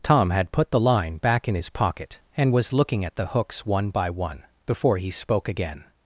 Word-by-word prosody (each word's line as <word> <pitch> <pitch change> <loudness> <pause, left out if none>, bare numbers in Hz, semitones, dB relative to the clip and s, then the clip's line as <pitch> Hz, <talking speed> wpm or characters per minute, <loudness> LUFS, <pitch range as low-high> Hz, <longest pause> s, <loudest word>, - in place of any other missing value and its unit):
Tom 140 - +5
had 95 -2 0
put 155 +1 +1
the 125 - +4
line 105 -9 +2
back 115 +9 +1
in 105 - 0
his 85 - -3
pocket, - - -3 0.2
and 135 -3 +3
was 125 0 +2
looking 130 -8 +2
at 85 - -10
the - - -2
hooks - - -2
one 100 0 0
by 90 -2 -1
one, 85 -5 -7 0.2
before - - +2
he 95 +1 -6
spoke 90 - 0
again. - - -5
100 Hz, 220 wpm, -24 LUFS, 90-125 Hz, 0.2 s, Tom